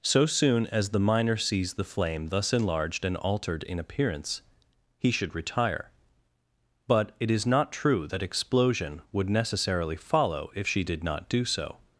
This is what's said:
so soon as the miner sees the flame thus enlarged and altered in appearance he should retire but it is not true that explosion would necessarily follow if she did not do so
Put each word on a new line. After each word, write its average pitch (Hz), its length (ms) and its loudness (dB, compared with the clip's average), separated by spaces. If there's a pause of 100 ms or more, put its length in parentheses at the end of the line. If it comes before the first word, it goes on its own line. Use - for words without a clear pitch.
so 135 240 4
soon 127 420 4
as 104 220 0
the 104 100 0
miner 113 380 4
sees 95 380 -2
the 95 80 -2
flame 80 440 -2
thus 95 260 0
enlarged 82 520 0
and 92 120 0
altered 90 480 -2
in 90 140 -6
appearance 82 640 -4 (560)
he 127 120 2
should 95 240 -4
retire 92 560 -4 (960)
but 107 340 2
it 110 100 0
is 110 160 2
not 135 260 2
true 98 360 0
that 95 160 -4
explosion 95 800 0 (100)
would 98 180 0
necessarily 92 680 0
follow 85 600 0
if 101 120 -4
she 95 180 -2
did 80 200 -4
not 78 240 -4
do 123 160 0
so - 340 -6 (220)